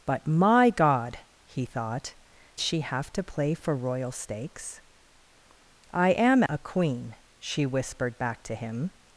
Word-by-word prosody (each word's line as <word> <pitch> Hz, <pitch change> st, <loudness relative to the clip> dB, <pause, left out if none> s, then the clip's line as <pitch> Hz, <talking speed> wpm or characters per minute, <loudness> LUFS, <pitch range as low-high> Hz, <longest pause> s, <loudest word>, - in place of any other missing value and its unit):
But 135 Hz, -1 st, -2 dB
my 210 Hz, +10 st, +7 dB
God! 135 Hz, -, +2 dB, 0.3 s
he 130 Hz, -, -6 dB
thought. 115 Hz, -1 st, -6 dB, 0.4 s
She 165 Hz, -, 0 dB
have 135 Hz, -1 st, -5 dB
to 195 Hz, -, -3 dB
play 150 Hz, -3 st, -2 dB
for 160 Hz, -1 st, -2 dB
royal 125 Hz, -1 st, -4 dB
stakes? 105 Hz, -4 st, -9 dB, 1.1 s
"I 180 Hz, +1 st, +3 dB
am, 240 Hz, +6 st, +6 dB
a 150 Hz, -1 st, -3 dB
Queen," 145 Hz, -, -3 dB, 0.2 s
she 145 Hz, -2 st, -2 dB
whispered 130 Hz, -2 st, -3 dB
back 120 Hz, -3 st, -4 dB
to 110 Hz, -, -7 dB
him. 115 Hz, -, -6 dB
135 Hz, 140 wpm, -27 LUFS, 125-170 Hz, 1.1 s, my